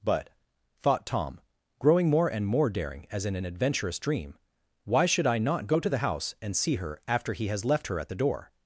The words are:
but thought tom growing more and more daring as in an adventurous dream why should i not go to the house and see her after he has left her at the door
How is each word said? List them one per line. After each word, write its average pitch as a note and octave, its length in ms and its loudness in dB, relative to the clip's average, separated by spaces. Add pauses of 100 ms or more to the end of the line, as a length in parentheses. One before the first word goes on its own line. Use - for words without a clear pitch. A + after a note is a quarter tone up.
but G2 280 0 (480)
thought - 260 2
tom D#2+ 340 -4 (380)
growing E3+ 320 6
more D#3 180 4
and G#2 200 0
more B2 240 2
daring D2+ 400 -6
as G#2 120 -4
in G2 120 -2
an F#2 100 -4
adventurous F2+ 540 -2
dream G2 400 -4 (440)
why B2 220 2
should F3 220 2
i A#2 100 2
not A2 300 0
go D#3 120 2
to F#3+ 120 0
the C3 80 0
house G2+ 440 -4
and G#2 140 -4
see D3 220 0
her D#2+ 280 -6
after A#2+ 280 -2
he F#2 160 -2
has G#2 160 -4
left D3 220 0
her F2+ 120 -2
at D2 120 -6
the F#2+ 60 -8
door G#2 360 -2 (140)